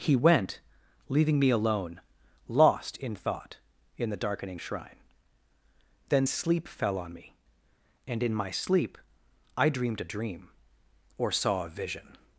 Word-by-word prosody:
"He 150 - +4
went, 145 - +5 0.5
leaving 150 +1 +4
me 135 -2 +5
alone 105 -7 0 0.5
lost - - +5
in 125 -5 -6
thought 95 - -6 0.4
in 120 - -2
the 105 - -4
darkening 100 -3 -4
shrine. - - -8 1.1
Then 135 -1 +4
sleep 165 +6 +1
fell 95 - -2
on 85 -1 -9
me 85 0 -17 0.7
and 120 -1 -4
in 120 -2 +1
my 105 -3 -2
sleep 185 - +1 0.6
I 135 +4 +5
dreamed 125 -6 -2
a - - -5
dream, 105 -4 -7 0.7
or - - -1
saw 95 -3 +1
a - - -10
vision. 80 - -8
115 Hz, 140 wpm, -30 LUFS, 95-140 Hz, 1.1 s, went